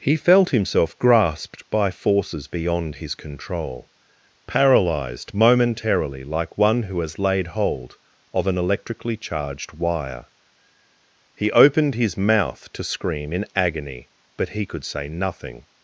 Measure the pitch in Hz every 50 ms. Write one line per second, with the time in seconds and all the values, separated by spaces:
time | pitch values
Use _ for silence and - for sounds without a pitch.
0 | - 135 156 156 - - 180 196 190 - - 113 95 - - 95 85 82 - _
1 | - 123 120 113 98 82 78 - - - - - - _ - 107 101 95 - -
2 | - 110 101 101 95 - - 76 73 - - 87 80 85 85 87 85 78 69 -
3 | 82 73 - - - 76 71 71 - - 92 85 80 69 64 62 55 _ _ _
4 | _ _ _ _ _ _ _ _ _ - - 139 139 135 131 113 95 87 80 73
5 | 67 62 62 65 - - - 101 110 117 123 123 123 120 113 - - 110 101 90
6 | 80 71 69 65 67 71 76 80 82 - - - 104 107 113 123 110 92 95 87
7 | 82 78 - - 98 95 95 95 90 82 - 110 104 92 76 65 62 62 - _
8 | _ _ _ _ _ _ - 95 90 98 90 90 90 90 101 - _ - 113 _
9 | - 117 113 107 - - 85 78 73 71 69 71 - - - 76 85 85 85 80
10 | 71 67 64 60 57 _ _ _ _ _ _ _ _ _ _ _ _ _ _ _
11 | _ _ _ _ _ _ _ - 104 104 - 120 131 147 143 160 151 147 120 117
12 | 120 101 - 95 98 107 110 107 87 65 58 - - - - - 92 - - -
13 | - 92 80 73 73 73 82 92 104 - _ 98 92 87 80 78 73 71 65 62
14 | 60 _ _ _ _ _ _ - 95 - - 107 104 - - 78 69 - - 78
15 | 71 73 78 85 95 95 87 _ - 65 60 58 - _ _ _